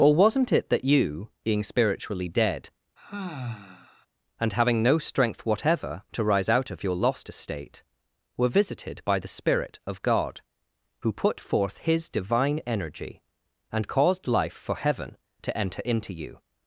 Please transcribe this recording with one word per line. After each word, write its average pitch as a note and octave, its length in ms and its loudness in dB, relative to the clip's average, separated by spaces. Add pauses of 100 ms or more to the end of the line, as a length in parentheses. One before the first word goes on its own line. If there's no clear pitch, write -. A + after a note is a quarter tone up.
Or D3 140 6
wasn't A3 360 4
it D3+ 200 2
that A#2+ 120 2
you, G#2+ 460 2 (140)
being G#2+ 180 2
spiritually G2+ 640 0
dead, F2 440 0 (1700)
and A2 140 0
having A#2+ 280 2
no C3 160 4
strength - 480 -2
whatever G#2+ 640 0
to A2+ 140 -2
rise G2 240 2
out A#2+ 240 0
of E2+ 100 -8
your F#2 140 0
lost A#2+ 320 -2
estate, - 560 -8 (520)
were B2 120 2
visited B2 560 -2
by G2 160 2
the G2+ 80 -8
Spirit - 580 -2
of G2 160 -8
God, F#2+ 380 0 (640)
who A2+ 100 2
put - 280 0
forth G2 380 -2
his E3 320 0
divine A#2 580 0
energy, F2+ 560 -6 (520)
and A2 160 -2
caused E3 360 2
life G2 280 0
for - 220 -6
heaven A#2+ 420 -4 (240)
to - 160 -6
enter G2 260 -4
into A2+ 300 -2
you C#2 260 -10 (280)